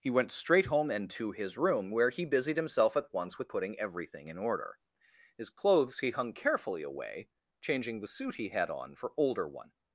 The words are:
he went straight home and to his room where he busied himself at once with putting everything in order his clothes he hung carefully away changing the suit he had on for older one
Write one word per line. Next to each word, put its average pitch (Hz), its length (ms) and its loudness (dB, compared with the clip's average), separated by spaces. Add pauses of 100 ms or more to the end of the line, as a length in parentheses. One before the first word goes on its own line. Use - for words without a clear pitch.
he 135 80 0
went 123 220 4
straight 180 340 4
home 151 240 2
and 104 220 -2
to 110 200 -4
his 98 280 -6
room 127 320 2
where 117 180 4
he 175 160 -2
busied 143 320 2
himself 143 400 4
at - 160 -2
once 90 240 -4
with - 140 -6
putting 98 320 -4
everything 85 480 -6
in 80 100 -10
order 95 400 -2 (600)
his 113 120 -8
clothes 160 500 4
he 127 120 0
hung 120 220 -2
carefully 104 500 -2
away 69 460 -8 (320)
changing 117 380 -2
the 101 80 -8
suit 269 300 -6
he 104 140 -6
had 90 200 0
on 69 260 -8
for - 200 -6
older 120 320 0
one 67 240 -14 (220)